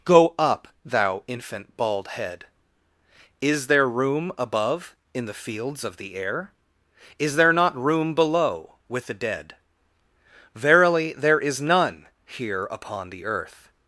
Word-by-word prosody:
Go 165 Hz, -2 st, +8 dB
up, 155 Hz, -, +1 dB, 0.2 s
thou 95 Hz, 0 st, 0 dB
infant 120 Hz, -5 st, -11 dB
bald 105 Hz, -4 st, -2 dB
head! -, -, -8 dB, 0.9 s
Is 145 Hz, -1 st, 0 dB
there 140 Hz, -2 st, +6 dB
room 135 Hz, +8 st, -1 dB
above, 120 Hz, +5 st, -3 dB, 0.2 s
in 125 Hz, -2 st, -5 dB
the 105 Hz, -, -9 dB
fields 120 Hz, +7 st, -8 dB
of 90 Hz, -, -8 dB
the 95 Hz, +1 st, -12 dB
air? 95 Hz, 0 st, -5 dB, 0.7 s
Is 150 Hz, -1 st, -1 dB
there 165 Hz, +1 st, +7 dB
not 175 Hz, -1 st, +3 dB
room 155 Hz, +4 st, 0 dB
below 165 Hz, -, +1 dB
with -, -, -7 dB
the -, -, -7 dB
dead? -, -, -6 dB, 1.0 s
Verily 160 Hz, +5 st, +6 dB
there 150 Hz, +3 st, +3 dB
is 140 Hz, -1 st, -2 dB
none 170 Hz, +2 st, +2 dB, 0.2 s
here -, -, -6 dB
upon 95 Hz, -1 st, -9 dB
the 90 Hz, -2 st, -15 dB
earth!' -, -, -6 dB
145 Hz, 140 wpm, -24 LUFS, 115-160 Hz, 1.0 s, Go